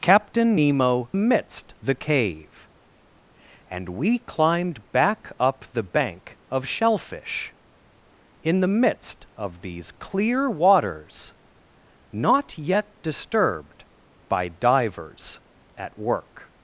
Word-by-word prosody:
Captain 210 +3 +5
Nemo 130 -6 +3
midst 220 +6 0
the 135 - 0
cave, 110 - -2 1.0
and 90 -1 -8
we 165 - 0
climbed 170 - 0
back 210 +2 +2
up 130 +1 +1
the 115 -3 -2
bank 90 - -3
of 130 0 -2
shellfish 225 - -1 0.9
in 165 +3 +2
the 185 - +3
midst 220 +5 0
of 95 -5 -8
these 85 -2 -11
clear 240 +8 0
waters 175 - +2 0.8
not 220 - +2
yet 200 +7 -2
disturbed 145 - -2 0.4
by 90 -1 -1
divers 120 +5 0 0.4
at - - -10
work. - - -5
150 Hz, 100 wpm, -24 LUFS, -, 1.0 s, Captain